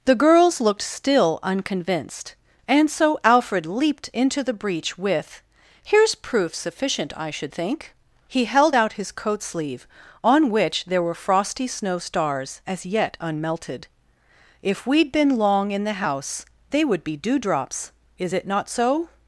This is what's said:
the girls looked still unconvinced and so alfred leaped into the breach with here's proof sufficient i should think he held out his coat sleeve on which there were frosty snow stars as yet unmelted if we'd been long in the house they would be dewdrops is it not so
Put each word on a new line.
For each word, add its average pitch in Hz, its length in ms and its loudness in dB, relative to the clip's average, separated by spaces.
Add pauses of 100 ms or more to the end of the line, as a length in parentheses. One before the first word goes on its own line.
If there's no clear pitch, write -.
the 262 100 6
girls 330 440 6
looked 208 220 2
still 220 600 2
unconvinced 185 880 -4 (340)
and 294 220 4
so 302 340 0
alfred 220 440 4
leaped 269 400 -2
into 262 360 -2
the 247 100 -2
breach 196 440 -6
with 175 460 -4 (400)
here's 427 320 4
proof 185 400 -2
sufficient 175 600 -6
i 156 140 -8
should 147 240 -8
think 208 460 -6 (320)
he 254 160 0
held 269 320 4
out 220 260 0
his 185 140 -8
coat 214 280 -4
sleeve 147 460 -8 (340)
on 269 280 4
which 196 340 0
there 180 180 0
were 170 120 -2
frosty 202 520 0
snow 190 320 -4
stars 143 720 -4
as 185 180 -6
yet 190 360 -2
unmelted 160 680 -6 (760)
if - 240 -4
we'd 277 280 2
been 277 240 4
long 202 340 2
in 202 140 -2
the 214 80 -4
house 151 520 -6 (260)
they 302 120 2
would 202 220 0
be 156 100 -4
dewdrops 196 760 -4 (240)
is 180 160 -4
it 185 160 -4
not 196 200 -2
so 277 420 0 (180)